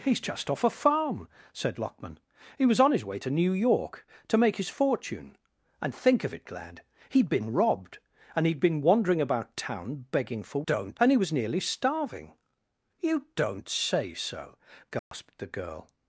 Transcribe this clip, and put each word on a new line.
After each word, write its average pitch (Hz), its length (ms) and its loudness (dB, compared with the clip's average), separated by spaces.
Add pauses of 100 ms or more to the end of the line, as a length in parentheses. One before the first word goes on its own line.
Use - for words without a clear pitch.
"He's 262 160 2
just - 300 -6
off 139 140 0
a 233 80 4
farm," 294 580 0 (240)
said 113 240 -4
Lockman. 101 420 -8 (380)
"He 269 80 2
was 233 140 4
on 269 120 6
his 127 140 0
way 98 140 -6
to 131 120 -4
New 170 220 2
York 190 560 0 (200)
to 220 100 4
make 226 180 4
his 190 140 -4
fortune. 113 680 -2 (460)
And 139 120 -4
think - 300 4
of 104 100 -4
it, - 120 -14
Glad, 85 380 -12 (260)
he'd 247 180 4
been 113 240 0
robbed, 135 460 0 (360)
and 160 120 2
he'd 165 160 2
been 165 180 4
wandering 175 400 4
about 127 380 -2
town 120 520 -8
begging 117 320 -2
for 143 240 -6
don't, 104 340 -4
and 254 120 6
he 269 60 4
was 180 140 0
nearly 131 280 0
starving." 254 760 -4 (640)
"You 320 380 -2
don't 104 340 -2
say 104 460 -2
so!" - 420 -10 (320)
gasped - 480 -12
the 98 100 -10
girl. 82 400 -10 (200)